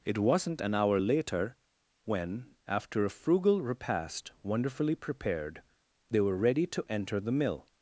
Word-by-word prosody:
It 105 Hz, -, -1 dB
wasn't 165 Hz, -, +2 dB
an 100 Hz, +1 st, -1 dB
hour 100 Hz, -1 st, +4 dB
later 145 Hz, +11 st, +1 dB, 0.5 s
when, 105 Hz, +5 st, -4 dB
after 105 Hz, +1 st, -1 dB
a 100 Hz, -, 0 dB
frugal 190 Hz, -, +4 dB
repast 120 Hz, -10 st, -4 dB
wonderfully 130 Hz, +9 st, 0 dB
prepared, 80 Hz, -, -5 dB, 0.5 s
they 110 Hz, -2 st, +4 dB
were 100 Hz, -2 st, +2 dB
ready 125 Hz, -, +3 dB
to -, -, -4 dB
enter 105 Hz, -1 st, -2 dB
the 115 Hz, +4 st, -3 dB
mill. 140 Hz, 0 st, 0 dB
110 Hz, 145 wpm, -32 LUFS, 100-145 Hz, 0.5 s, hour